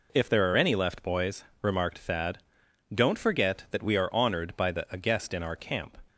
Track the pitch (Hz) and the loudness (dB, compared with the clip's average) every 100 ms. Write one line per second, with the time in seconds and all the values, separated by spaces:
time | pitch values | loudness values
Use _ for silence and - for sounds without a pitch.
0 | _ 135 - 110 92 104 180 104 90 - | _ 0 4 4 4 4 4 2 0 -2
1 | - 90 92 98 - _ 104 95 87 - | -4 -2 -2 -4 -16 _ 0 2 0 -2
2 | - 85 82 95 _ _ _ _ _ 104 | -6 -4 -4 -6 _ _ _ _ _ 2
3 | 123 - 226 151 95 98 - 104 104 101 | 2 2 -2 2 0 0 -6 -4 0 0
4 | 92 110 120 87 82 - 92 87 - 92 | 2 2 0 0 -6 -2 -2 -2 -8 -4
5 | 113 110 - 90 85 82 - 135 76 - | -2 -2 -4 -6 -6 -8 -6 -8 -8 -18
6 | - | -20